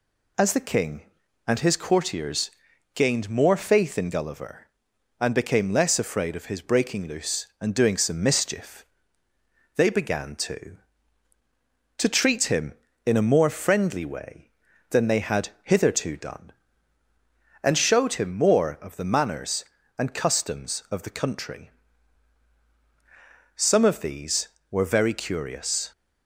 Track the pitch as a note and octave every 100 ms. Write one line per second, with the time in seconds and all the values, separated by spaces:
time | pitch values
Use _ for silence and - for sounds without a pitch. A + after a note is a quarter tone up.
0 | _ _ _ - G3 C4 - A#2 D#2+ D2+
1 | _ _ _ _ - A#2 E3+ E3+ - F#3
2 | F3 F2+ D2 D2 - _ _ _ _ -
3 | C3+ A#2+ G2+ A2+ D#3 F#3+ - G#3+ E3+ -
4 | F2+ F2 D2+ D2 A1+ - _ _ _ _
5 | _ _ A#2+ A#2+ A#2+ A#2 G2 A2 E3+ -
6 | - G#2+ E2+ E2 - G2 - B2 B2 G#2
7 | E2+ D2+ - - - _ G#2+ G#2 A#2 F#2+
8 | - E2 A2+ C3+ - - - - _ _
9 | _ _ _ _ _ _ _ - F3+ G#3
10 | D3+ D2+ C#2 D2+ - - - F#2 _ _
11 | _ _ _ _ _ _ _ _ _ -
12 | A3+ - C4 A#3+ - F2 D2+ - _ _
13 | - A2+ G#2+ D3 D#3 - - G3+ F#3+ F#2
14 | D2+ C2+ - - _ _ _ _ _ B2
15 | A2+ A2 - G#2 - _ - F#3+ C#3+ -
16 | F2 C#2+ D2 - - _ _ _ _ _
17 | _ _ _ _ _ _ C3 D3+ - A#3
18 | C4 - F#2+ F#2 F3 C3+ D#2+ D2+ F#2 -
19 | F#2 B2+ C3+ D2 - - - _ _ -
20 | C3 - E3 - - C#2+ C2+ - _ G2
21 | - - C3+ A2 - - - _ _ _
22 | _ _ _ _ _ _ _ _ _ _
23 | _ - - - _ - - G#3+ A3+ -
24 | D#2 C#2+ D2+ - - _ _ G2 F#2 A2
25 | A2 A2 - F2 C2+ C2 - - - _
26 | _ _